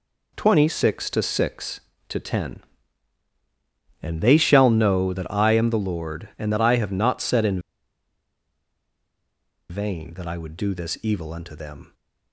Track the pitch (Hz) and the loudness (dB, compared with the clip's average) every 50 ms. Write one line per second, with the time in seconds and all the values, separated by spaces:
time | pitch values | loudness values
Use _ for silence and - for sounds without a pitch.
0 | _ _ _ _ _ _ _ - - 214 208 156 147 160 - - - 110 - - | _ _ _ _ _ _ _ 0 2 4 6 6 4 2 2 0 0 0 0 -2
1 | - - - 110 101 - - - 101 - - - - - - - _ _ _ _ | -10 -4 -4 -4 -4 -2 -2 -2 -2 -2 -2 -10 -14 -14 -14 -16 _ _ _ _
2 | _ _ - 95 - - - 104 82 69 - - - _ _ _ _ _ _ _ | _ _ -8 -8 -4 -2 -4 -2 -2 -4 -8 -12 -18 _ _ _ _ _ _ _
3 | _ _ _ _ _ _ _ _ _ _ _ _ _ _ _ _ _ _ _ _ | _ _ _ _ _ _ _ _ _ _ _ _ _ _ _ _ _ _ _ _
4 | - 82 82 82 95 113 143 165 - - - 135 135 123 113 110 110 101 95 92 | -8 -6 -4 0 4 4 4 4 6 6 6 6 8 6 6 4 4 4 4 2
5 | 95 92 90 95 90 - - 101 107 110 113 113 113 117 113 107 98 95 87 82 | 0 0 -2 -4 -6 -4 0 2 2 4 4 2 2 2 0 0 -2 -2 -4 -4
6 | 82 80 78 78 - - - - 110 107 104 107 113 117 123 123 110 95 98 92 | -4 -6 -8 -8 -12 -16 -10 -6 -2 -2 0 2 2 2 2 2 0 -2 -2 0
7 | 104 123 - - - - - 117 107 104 95 92 - _ _ _ _ _ _ _ | 0 0 0 -2 -4 -2 0 0 0 0 -2 -4 -6 _ _ _ _ _ _ _
8 | _ _ _ _ _ _ _ _ _ _ _ _ _ _ _ _ _ _ _ _ | _ _ _ _ _ _ _ _ _ _ _ _ _ _ _ _ _ _ _ _
9 | _ _ _ _ _ _ _ _ _ _ _ _ _ - 87 98 104 107 95 80 | _ _ _ _ _ _ _ _ _ _ _ _ _ -10 -6 -4 -4 -4 -4 -6
10 | 78 - 87 92 87 85 87 87 80 78 80 - 104 101 95 87 85 82 - - | -8 -10 -12 -10 -8 -6 -6 -6 -8 -10 -8 -4 -4 -4 -4 -4 -6 -8 -8 -6
11 | - 110 107 92 80 78 82 82 82 - 78 76 78 73 76 - - - _ _ | -2 -4 -2 -2 -4 -8 -8 -10 -10 -12 -12 -12 -12 -12 -12 -14 -18 -20 _ _
12 | _ _ _ _ _ _ | _ _ _ _ _ _